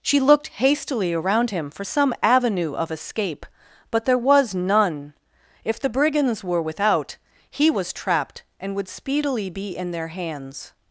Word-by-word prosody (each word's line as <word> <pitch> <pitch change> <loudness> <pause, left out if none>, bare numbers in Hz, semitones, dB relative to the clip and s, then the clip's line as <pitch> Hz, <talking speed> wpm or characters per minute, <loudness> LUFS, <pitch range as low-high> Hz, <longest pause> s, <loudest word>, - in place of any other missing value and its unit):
She 285 - +3
looked 295 +2 +5
hastily 265 - 0
around 205 +8 +1
him 165 -7 -4
for 200 +6 -9
some 280 +6 +1
avenue 210 - +3
of 165 0 -3
escape, 165 +1 -4 0.5
but 225 0 0
there 255 -1 +4
was 270 -2 +4
none. 180 -6 +1 0.5
If 225 - -2
the 270 - -1
brigands 275 -4 +1
were 175 -2 0
without 165 +7 0 0.3
he 310 +2 +3
was 185 - -3
trapped 165 -7 -2 0.2
and 195 +1 -5
would 195 -2 -4
speedily 270 -7 -2
be 195 +1 -7
in 180 -1 -5
their 165 -1 -5
hands. 155 -6 -8
200 Hz, 160 wpm, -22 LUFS, 170-260 Hz, 0.5 s, looked